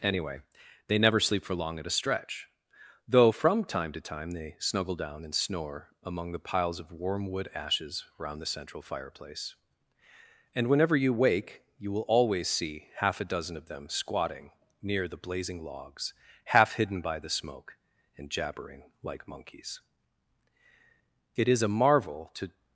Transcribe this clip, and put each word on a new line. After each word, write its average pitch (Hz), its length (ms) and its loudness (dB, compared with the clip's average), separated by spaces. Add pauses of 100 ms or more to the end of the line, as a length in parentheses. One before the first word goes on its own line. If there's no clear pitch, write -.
Anyway, 80 400 0 (460)
they 107 100 2
never 110 220 8
sleep 101 260 2
for 92 100 0
long 82 240 -4
at 76 80 -10
a - 40 -4
stretch, - 560 -4 (600)
though 120 240 8
from 202 320 2
time 82 280 -2
to 76 100 -8
time 80 300 -8
they 80 260 -8
snuggle 92 380 -2
down 78 280 -8
and 78 120 -10
snore 76 560 -4 (120)
among 87 280 -6
the 85 80 -6
piles 87 400 0
of 85 120 -14
warm 95 380 -4
wood 95 240 -4
ashes 76 520 -4 (120)
round 76 240 -8
the 80 60 -6
central 73 340 -8
fireplace, 71 760 -10 (1000)
and 117 120 0
whenever 156 280 6
you 135 180 4
wake, 113 480 2 (160)
you 101 140 -6
will 104 100 0
always 110 460 4
see 76 400 -4 (100)
half 98 240 0
a 101 40 -2
dozen 85 300 -4
of 76 120 -12
them 73 220 -10
squatting 76 600 -4 (300)
near 98 260 -2
the 82 100 -10
blazing 90 460 -6
logs, 69 500 -10 (320)
half 113 280 6
hidden 98 280 0
by 80 180 -2
the - 100 -12
smoke, - 460 -8 (420)
and 71 140 -12
jabbering 69 600 -8 (120)
like 71 240 -10
monkeys. - 540 -14 (1500)
It 113 120 2
is 123 140 4
a 110 80 2
marvel 104 640 2
to 95 180 -8 (240)